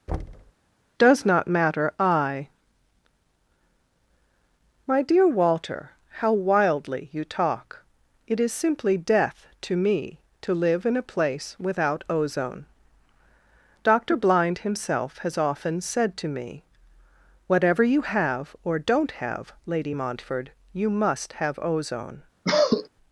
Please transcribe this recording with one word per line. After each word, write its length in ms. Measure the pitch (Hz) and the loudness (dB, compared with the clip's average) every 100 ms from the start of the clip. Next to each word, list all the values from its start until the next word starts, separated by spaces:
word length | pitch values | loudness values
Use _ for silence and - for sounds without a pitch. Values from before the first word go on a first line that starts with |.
| - - - - - _ _ _ _ _ | -6 -8 -8 -18 -20 _ _ _ _ _
Does 280 | 240 269 202 | 6 6 4
not 200 | 175 - | 2 2
matter 460 | 175 160 151 151 - | 0 0 0 -4 0
I 500 | 190 165 139 139 147 _ _ _ _ _ _ _ _ _ _ _ _ _ _ _ _ _ _ _ _ _ _ _ - | 2 2 0 -4 -10 _ _ _ _ _ _ _ _ _ _ _ _ _ _ _ _ _ _ _ _ _ _ _ 0
My 160 | 262 | 0
dear 240 | 262 339 370 | 4 4 6
Walter, 640 | 220 170 165 - - 139 _ _ | 4 4 2 -2 -12 -12 _ _
how 240 | - 220 | -2 0
wildly 800 | 214 185 202 196 147 139 127 151 | 2 4 4 4 2 -2 -8 -6
you 100 | 151 | -10
talk! 640 | 151 - 170 113 - - _ _ _ _ _ | -8 -2 -2 -2 -8 -20 _ _ _ _ _
It 140 | 226 | -2
is 100 | 233 | -2
simply 460 | - 330 294 208 190 | 0 -2 -2 -2 -2
death 480 | 165 220 147 - - _ | 2 2 2 -4 -20 _
to 160 | - 175 | -4 0
me 440 | 196 185 - 160 _ _ | 0 0 -4 -14 _ _
to 140 | - | -4
live 320 | 175 170 175 233 | 0 2 0 0
in 100 | 247 | -2
a 60 | |
place 520 | 247 - 151 139 - - | -4 -2 -2 -2 -12 -8
without 440 | 185 185 151 151 - | -6 -2 -2 -2 -4
ozone. 560 | 165 151 143 127 - 143 _ _ _ _ _ _ _ _ _ _ _ | -2 -2 -4 -6 -8 -18 _ _ _ _ _ _ _ _ _ _ _
Doctor 340 | - 226 - 311 | 2 2 2 0
Blind 420 | 196 185 170 175 | 4 4 2 -2
himself 600 | 208 208 - 131 131 - | -4 -6 -2 -2 -4 -6
has 180 | 175 165 | -6 -2
often 460 | 151 147 170 170 | -2 -2 -4 -4
said 340 | - 254 220 - | -4 -2 -2 -2
to 120 | 156 | -6
me, 340 | 135 120 147 _ _ _ _ _ _ _ _ - | -6 -10 -14 _ _ _ _ _ _ _ _ 0
Whatever 360 | 185 175 175 | 2 4 4
you 180 | 233 285 | 4 2
have, 560 | - 208 156 127 147 - | 0 0 0 -2 -6 -8
or 140 | 180 160 | -4 -2
don't 320 | 151 254 311 | 2 2 0
have, 400 | - 123 113 120 - - | -4 -6 -6 -10 -16 -6
Lady 260 | 165 147 | -4 -2
Montford, 640 | 143 127 123 - 131 131 _ _ | -4 -4 -6 -6 -6 -6 _ _
you 180 | 180 214 | -4 -2
must 420 | 202 208 131 - | 2 0 0 -8
have 240 | - 151 143 | -6 -4 -2
ozone.' 640 | 170 160 151 120 - 139 _ _ - 605 554 415 - _ _ | -2 -2 -4 -8 -8 -14 _ _ 0 2 4 2 -2 _ _